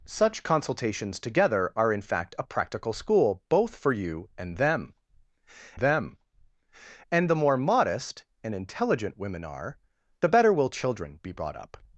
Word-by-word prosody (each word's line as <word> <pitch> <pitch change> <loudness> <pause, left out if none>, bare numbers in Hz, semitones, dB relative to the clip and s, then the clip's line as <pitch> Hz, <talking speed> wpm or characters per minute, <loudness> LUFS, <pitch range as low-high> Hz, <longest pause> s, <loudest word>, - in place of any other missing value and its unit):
Such 220 +1 +1
consultations 115 - -2
together 95 -4 +2
are 110 0 +3
in 105 - -4
fact 90 -3 -4
a - - -2
practical 115 - -4
school 105 - +2
both 225 +2 +3
for 140 - +1
you 90 -5 -6
and 90 -1 -9
them - - +1 0.8
them; - - +1 0.9
and 170 0 +3
the 165 - +5
more 145 -3 +4
modest 130 +2 +1 0.2
and 110 -1 -6
intelligent 100 - -2
women 95 -4 -8
are, 70 -4 -10 0.4
the 175 - +4
better 230 0 +7
will 140 -8 +2
children 105 - -5
be 95 - -11
brought - - -8
up. - - -16
110 Hz, 150 wpm, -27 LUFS, 95-155 Hz, 0.9 s, better